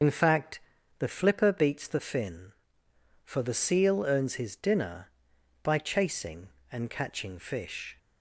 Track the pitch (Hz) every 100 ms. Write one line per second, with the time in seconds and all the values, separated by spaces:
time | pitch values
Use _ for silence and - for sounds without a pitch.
0 | 151 - 165 156 - - - _ _ _
1 | 131 - 190 202 208 185 147 147 - 151
2 | - 139 101 82 95 _ _ _ _ _
3 | _ _ - 139 123 117 - 180 190 196
4 | 160 139 131 - 113 - 196 208 95 87
5 | 90 _ _ _ _ _ - 151 - -
6 | 190 - 87 80 95 - _ 123 117 -
7 | 131 - 101 90 - 131 85 - - -
8 | _ _